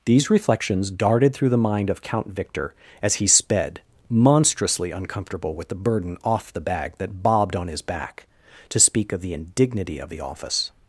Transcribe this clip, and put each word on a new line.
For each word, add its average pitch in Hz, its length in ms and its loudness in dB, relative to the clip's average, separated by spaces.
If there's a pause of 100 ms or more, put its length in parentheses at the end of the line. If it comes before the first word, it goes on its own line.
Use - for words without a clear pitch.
These 131 260 4
reflections 107 580 2
darted 113 440 2
through 135 160 0
the 120 80 4
mind 104 320 0
of 95 120 -4
Count - 260 -6
Victor 92 460 -8 (280)
as 104 140 0
he 101 120 -2
sped, 87 540 2 (280)
monstrously 120 840 4
uncomfortable 92 640 -6
with 80 140 -8
the - 80 -8
burden 92 480 -6
off 113 280 -2
the - 80 -10
bag 82 380 -6
that 95 240 -10
bobbed 104 340 2
on 90 120 -4
his 78 160 -10
back, - 420 -10 (440)
to - 100 -2
speak - 340 2
of 90 80 -8
the 90 120 -8
indignity 87 680 -2
of 69 100 -12
the 78 120 -14
office. - 520 -8 (160)